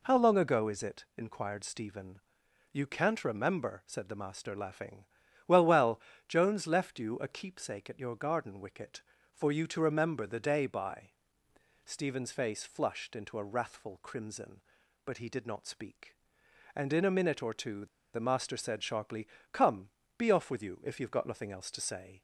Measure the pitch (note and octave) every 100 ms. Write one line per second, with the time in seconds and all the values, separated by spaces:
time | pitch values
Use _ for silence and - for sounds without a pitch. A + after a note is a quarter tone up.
0 | - C4 A#3 G3+ D3+ A#2+ G#2+ G2+ G#2 -
1 | - - A2+ - G2+ G2+ - - G#2+ G2
2 | F#2+ F#2+ _ _ _ _ _ C3+ C#3 -
3 | F3+ A3 C3+ G#2+ C#3 F#3 B2 G2 _ -
4 | G2 G2+ F#2+ F#2 - G2+ G2 - G2+ F#2+
5 | - _ _ _ - F3+ E3 E3 A#2+ A2+
6 | - - - E3 F#3 G#3 D#3+ E3 - -
7 | A2 A#2+ C3+ - G3 - - G#2 - B2+
8 | B2+ A2+ D3 E3 B2+ G2 F#2+ - - -
9 | _ _ _ _ D3+ D3 D#3+ - D#3+ D3+
10 | D#3+ C#3 G#2 A#2 D3 D3 C3+ G#2+ F#2+ -
11 | G2+ _ _ _ _ _ _ _ - -
12 | C#3+ C3 A#2+ - A#2+ G#2 - - B2 -
13 | - A2 G2+ A2 G2+ A#2+ A#2 - G#2+ F#2
14 | - A#2+ G#2+ - - F#2+ _ _ _ _
15 | - - A#2 B2+ A#2+ G#2 - - G2+ _
16 | - _ _ _ _ _ - - C#3 D#3
17 | G3 F#3+ F3 C#3+ A#2 A2 A#2+ G2+ G#2 _
18 | _ A#2 A#2+ C3 - B2 - G#2+ - A2+
19 | G#2 A2 A2+ - _ - A3 G2+ F#2+ _
20 | _ _ A#3 F3+ - A#2+ G#2 F2+ - -
21 | A#2+ B2 - A2 G#2 F#2+ - - - F#2+
22 | F#2 F#2